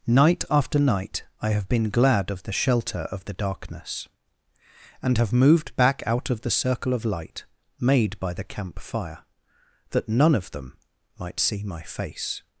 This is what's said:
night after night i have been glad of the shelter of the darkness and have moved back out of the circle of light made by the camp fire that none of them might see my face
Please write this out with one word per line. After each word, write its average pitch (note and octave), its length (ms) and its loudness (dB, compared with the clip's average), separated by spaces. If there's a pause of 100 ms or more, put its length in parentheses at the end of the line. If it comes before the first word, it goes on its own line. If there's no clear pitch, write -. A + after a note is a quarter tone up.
night C3+ 420 4
after D3 300 2
night G#2+ 460 0 (180)
i A2 80 0
have G#2 180 -2
been A2 220 2
glad A#2 400 2
of F#2 100 -6
the - 100 -8
shelter A2 600 -2
of F#2+ 140 -8
the G2 80 -8
darkness - 760 -8 (920)
and B2+ 200 0
have A2 120 2
moved C3+ 440 4
back B2+ 320 2
out A#2 240 -2
of A2 100 -2
the - 80 -4
circle B2+ 460 -2
of A2+ 100 -6
light F2 400 -4 (340)
made A#2+ 400 2
by F2+ 140 -2
the F#2 100 -8
camp - 360 -8
fire E2+ 400 -6 (720)
that - 180 -2
none C#3 240 4
of A2 180 -2
them C2+ 260 -10 (420)
might F2 200 -8
see G2+ 220 -2
my F2+ 220 -8
face - 580 -8 (180)